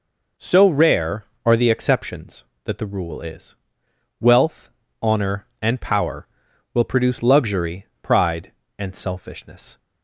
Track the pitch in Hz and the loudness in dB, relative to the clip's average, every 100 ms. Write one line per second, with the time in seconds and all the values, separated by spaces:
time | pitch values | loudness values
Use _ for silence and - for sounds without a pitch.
0 | _ _ _ _ - 180 196 143 160 104 | _ _ _ _ 2 4 4 4 2 2
1 | 80 107 _ _ - 117 120 113 - 131 | -2 -6 _ _ 2 4 4 2 0 -2
2 | - 85 76 - _ _ - 104 104 98 | -2 -12 -14 -20 _ _ -10 -8 -6 -6
3 | 85 76 80 - - _ _ _ _ _ | -8 -8 -10 -12 -20 _ _ _ _ _
4 | _ _ 113 120 160 - _ _ _ _ | _ _ 2 4 2 -4 _ _ _ _
5 | 113 107 98 101 _ _ 110 123 - 104 | -2 0 0 -4 _ _ -4 -4 -2 -2
6 | 85 73 - _ _ _ _ 123 117 127 | -2 -6 -16 _ _ _ _ -2 0 0
7 | 127 127 120 143 113 98 85 92 - _ | 0 0 2 2 2 -4 -4 -8 -16 _
8 | - 113 87 85 - _ _ - 95 - | 0 2 2 -2 -10 _ _ -10 -10 -6
9 | 95 92 - - - - - - _ _ | -8 -8 -10 -16 -18 -20 -20 -20 _ _